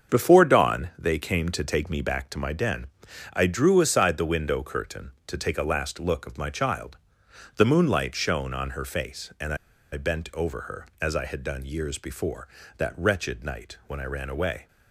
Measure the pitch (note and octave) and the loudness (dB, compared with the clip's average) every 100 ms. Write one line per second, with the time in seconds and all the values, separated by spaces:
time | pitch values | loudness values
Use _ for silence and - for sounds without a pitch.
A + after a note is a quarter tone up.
0 | _ A#2+ - F3+ D#3 B2 B1+ A1+ E2+ - | _ 2 10 10 10 6 6 0 -6 -4
1 | E2+ D#2+ - F2 E2 - D2 D#2 E2+ D2+ | -2 0 0 0 0 -4 -2 -2 -2 -4
2 | C2 C2 - D2 C#2 D#2+ A#2 A#1+ B1 _ | -2 -4 -6 -8 -6 -4 -4 -4 -10 _
3 | - - - - F#2 F2+ E3 F#3+ D#3+ B2+ | -20 -18 -10 0 2 4 6 6 6 4
4 | F#2 D#2+ E2 E2 D2+ C2+ C2 B1 G1+ - | 4 2 0 0 0 -2 -2 -6 -6 -12
5 | A#1+ _ - C#2+ - D#2 D2 D2+ C#2 - | -14 _ -12 -6 -4 -2 -2 -2 -4 -6
6 | F2 D#2+ - - D2 - C3+ C#2+ A#1+ - | -4 -4 -6 -8 -8 -4 -4 -4 -8 -18
7 | _ _ _ - - - G#2+ D#3+ E3 D#2+ | _ _ _ -20 -20 2 4 6 4 2
8 | C2+ - - D#2 C2+ C2 C2+ C#2+ C#2+ E2+ | 0 -4 -2 -2 -2 -4 -6 -6 -6 -6
9 | B1 - - - D2 D2+ _ _ _ D2 | -6 -10 -16 -10 -8 -8 _ _ _ -6
10 | D2 D#2+ D#2+ - E2 B1 - - - _ | -4 -4 -6 -6 -6 -6 -12 -14 -16 _
11 | D#2 D2+ C2 D2 C#2 C2+ C2+ D#2 D2 C#2+ | -4 -4 -6 -8 -8 -8 -8 -6 -6 -6
12 | C#2 - F2+ - - - - - B1+ - | -10 -6 -6 -6 -16 -20 -20 -6 -6 0
13 | G#2+ G2+ - A#1 C#2+ A1+ - - _ C#2+ | 0 0 -4 -8 -10 -12 -14 -20 _ -10
14 | C2 C#2 C2 C#2 F2 A#1 - _ _ | -8 -8 -8 -4 -4 -4 -14 _ _